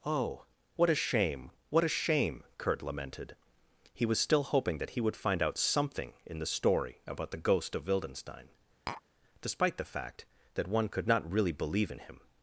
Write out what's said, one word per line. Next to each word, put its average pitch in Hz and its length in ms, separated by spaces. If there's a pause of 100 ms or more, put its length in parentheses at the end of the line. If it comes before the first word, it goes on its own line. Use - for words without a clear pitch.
"Oh, 120 420 (300)
what 170 140
a 156 60
shame, 80 560 (180)
what 160 140
a 165 40
shame!" 110 560 (140)
Kurt - 240
lamented. 71 540 (580)
He 120 120
was 110 140
still 147 240
hoping 107 360
that 78 120
he 123 100
would 110 160
find 92 260
out 78 140
something 139 560 (120)
in 82 140
the 76 60
story 76 600
about 80 260
the - 60
ghost 87 380
of 78 100
Wildenstein, 69 640 (920)
despite - 380
the 78 80
fact - 400 (300)
that 85 120
one 110 220
could 92 180
not 110 240
really 95 220
believe 80 420
in - 80
him. - 220 (220)